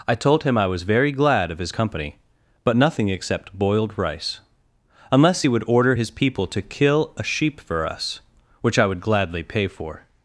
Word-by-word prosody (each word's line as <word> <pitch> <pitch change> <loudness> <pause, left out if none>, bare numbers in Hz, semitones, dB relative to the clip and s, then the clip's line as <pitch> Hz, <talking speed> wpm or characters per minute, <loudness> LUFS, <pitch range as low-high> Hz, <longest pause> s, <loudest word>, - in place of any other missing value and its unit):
I 120 - +2
told 145 +7 +3
him 135 -6 +2
I 100 -2 +3
was 90 -1 -4
very 120 +9 +3
glad 135 -11 +2
of 85 - -11
his 90 -2 -5
company, 80 -8 -4 0.5
but 120 -1 +2
nothing 125 -6 +3
except 95 0 -5
boiled 105 +2 0
rice, 80 -4 -4 0.7
unless 170 +8 +5
he 150 - +3
would 115 -3 0
order 125 +2 +4
his 115 -3 -2
people 125 -6 -1
to 100 - -5
kill 145 +8 +1
a - - -5
sheep 155 -1 -1
for 80 -1 -4
us, - - -5 0.4
which - - +2
I - - +6
would 95 -2 -3
gladly 95 -5 -1
pay 100 +3 -2
for. 80 -5 -13
110 Hz, 195 wpm, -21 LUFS, 95-130 Hz, 0.7 s, I